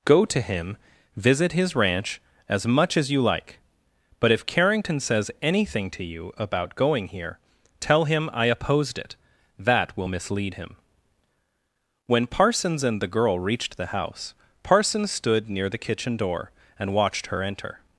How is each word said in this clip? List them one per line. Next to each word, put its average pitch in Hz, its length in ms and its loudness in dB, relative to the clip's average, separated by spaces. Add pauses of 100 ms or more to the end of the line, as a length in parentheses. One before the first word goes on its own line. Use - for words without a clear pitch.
Go 170 220 6
to 143 160 -2
him, 95 360 -4 (380)
visit 135 360 4
his 175 240 0
ranch, 95 460 0 (280)
as 104 160 0
much 143 320 2
as 139 140 0
you 139 100 2
like. - 380 -2 (600)
But 117 120 4
if 110 160 2
Carrington 185 520 0
says 107 320 -2 (100)
anything 151 500 -2
to - 120 -10
you 82 340 -10
about 92 380 -4
going 127 340 0
here, 85 300 -10 (400)
tell 151 260 4
him 156 280 0
I 117 140 0
opposed 143 500 0
it. - 180 -12 (440)
That 101 360 2
will 92 140 -4
mislead 98 480 -6
him." 87 220 -14 (1300)
When 120 200 4
Parsons 185 560 2
and 110 200 0
the 101 60 -2
girl 101 320 0
reached 104 360 -4
the 90 120 -6
house, - 460 -8 (300)
Parsons 208 480 2
stood 110 380 0
near 98 200 -2
the 113 80 -6
kitchen 117 380 -4
door 92 360 -4 (260)
and 98 160 -4
watched 101 340 0
her 92 140 -4
enter. - 380 -8 (180)